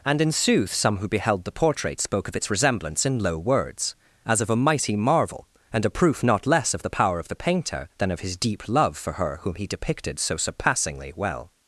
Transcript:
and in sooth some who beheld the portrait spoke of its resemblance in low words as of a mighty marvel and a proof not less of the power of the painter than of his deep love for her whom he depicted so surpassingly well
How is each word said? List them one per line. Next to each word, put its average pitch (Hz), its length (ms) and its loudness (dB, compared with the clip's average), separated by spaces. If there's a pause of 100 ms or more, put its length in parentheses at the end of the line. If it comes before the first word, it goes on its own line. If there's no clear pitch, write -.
and 147 140 2
in 156 120 4
sooth 156 420 2
some 107 240 2
who 101 100 -4
beheld 98 380 0
the 101 60 -6
portrait 143 500 0
spoke - 260 -2
of - 80 -8
its - 140 -4
resemblance 101 560 0
in 131 180 0
low 85 140 0
words 90 580 -2 (300)
as 113 160 2
of 110 80 0
a 113 60 4
mighty 131 400 2
marvel 127 520 0 (240)
and 110 140 0
a 107 40 4
proof - 340 2
not 117 240 2
less 147 260 2
of 92 80 -4
the - 80 -6
power 92 300 2
of 80 80 -8
the 87 80 -8
painter 160 640 -4
than 95 120 0
of 85 100 -2
his 90 160 -6
deep 104 320 -2
love 113 280 2
for - 180 -6
her 80 280 -2
whom 90 120 -2
he 101 120 -6
depicted - 520 -4
so - 180 -2
surpassingly 69 760 -2
well 82 360 -4 (160)